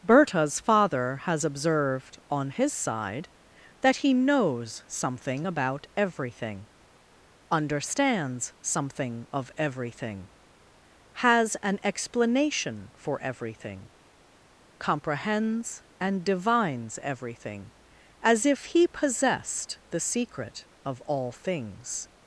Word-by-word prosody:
Berta's 185 - +7
father 145 - +4
has 165 -2 +1
observed, 140 -3 0
on 140 -1 -2
his 265 - 0
side, - - -3 0.5
that 265 0 +6
he 280 -3 +4
knows 180 - +2
something 130 +5 -3
about 145 -6 -2
everything, 120 - -3 0.8
understands 150 - +1
something 135 -6 -3
of 140 -2 -4
everything, 120 - -5 0.8
has 235 -3 +5
an 200 0 -1
explanation 235 - +1
for 140 -3 -5
everything, 110 -4 -9 0.9
comprehends 215 +10 -1 0.2
and 190 0 -1
divines 180 - +1
everything, 120 -7 -8 0.5
as 225 +1 +6
if 280 -3 +3
he 345 0 +6
possessed 275 -6 0
the 170 - -3
secret 160 - -3 0.2
of 130 -3 -6
all 135 -4 -3
things. 125 - -6
150 Hz, 95 wpm, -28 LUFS, -, 0.9 s, Berta's